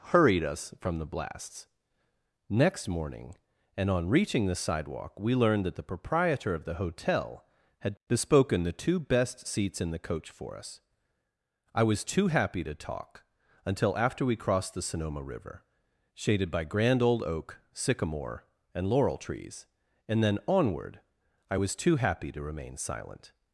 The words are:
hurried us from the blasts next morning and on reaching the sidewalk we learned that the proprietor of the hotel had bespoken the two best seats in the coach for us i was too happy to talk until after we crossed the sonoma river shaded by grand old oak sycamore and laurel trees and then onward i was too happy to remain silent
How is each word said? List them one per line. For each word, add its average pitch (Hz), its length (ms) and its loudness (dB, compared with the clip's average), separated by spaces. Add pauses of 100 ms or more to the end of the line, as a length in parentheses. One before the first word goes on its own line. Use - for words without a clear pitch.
hurried 110 380 6
us 73 380 -6
from 87 160 -2
the 80 80 -4
blasts - 600 -10 (840)
next 135 380 2
morning 69 460 -6 (440)
and 98 120 2
on 87 200 2
reaching 107 380 2
the 90 80 2
sidewalk 73 640 -6
we 110 160 0
learned 107 320 4
that 87 100 -4
the - 160 -10
proprietor 147 640 -2
of 78 120 -6
the 80 80 -6
hotel 87 720 -4 (340)
had 101 160 -4 (140)
bespoken 120 540 6
the 85 100 -2
two 180 260 0
best 127 480 0
seats 101 320 -2
in 85 120 -2
the 80 80 -4
coach 80 300 -6
for 52 280 -12
us - 240 -16 (920)
i 113 100 4
was 107 200 4
too 202 240 2
happy 107 380 0
to 76 100 -6
talk - 480 -10 (420)
until 98 320 2
after 123 280 0
we 120 100 2
crossed 95 380 0
the 92 80 -6
sonoma 78 420 -6
river 64 400 -12 (500)
shaded 95 380 0
by 82 140 -2
grand 117 360 2
old 120 220 4
oak - 360 -6 (120)
sycamore 76 720 -4 (280)
and 92 160 -2
laurel 98 280 2
trees - 500 -12 (420)
and 113 120 2
then 104 160 2 (100)
onward 101 520 0 (500)
i 95 80 0
was 98 200 0
too 165 220 2
happy 85 340 -2
to 73 100 -10
remain 71 360 -10
silent 50 540 -10 (220)